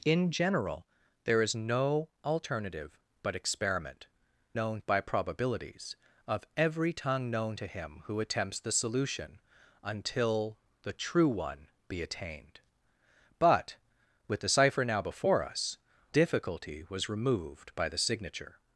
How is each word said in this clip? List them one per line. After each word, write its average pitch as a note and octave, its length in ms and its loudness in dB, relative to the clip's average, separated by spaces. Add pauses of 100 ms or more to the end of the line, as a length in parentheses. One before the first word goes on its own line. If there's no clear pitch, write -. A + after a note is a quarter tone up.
In E3+ 280 4
general, D3 560 0 (380)
there A2+ 180 4
is G#2+ 100 0
no C3 560 0 (160)
alternative G#2 720 -4 (240)
but G2 140 -2
experiment F2+ 720 -4 (440)
(known A2 340 -4
by G2 140 4
probabilities) F#2+ 960 -2 (320)
of G#2+ 160 -2 (120)
every D#3+ 360 2
tongue C3 360 -2
known A2 280 -2
to G#2 100 -8
him D#2+ 400 -10
who G#2+ 160 -2
attempts G2+ 380 -2
the A#2 120 -6
solution, A#2 680 -2 (440)
until A2 760 -2 (240)
the G2+ 100 -6
true - 360 2
one D2 400 -4 (200)
be F2 140 -4
attained. D#2 580 -10 (800)
But, - 380 6 (500)
with G#2 140 -2
the G2+ 80 -2
cipher C3+ 360 6
now G#2+ 160 2
before F#2 420 2
us, - 360 -6 (300)
difficulty F#2 800 0
was F#2+ 180 -4
removed G#2+ 680 -2
by E2 120 0
the - 100 -6
signature. - 600 -4 (180)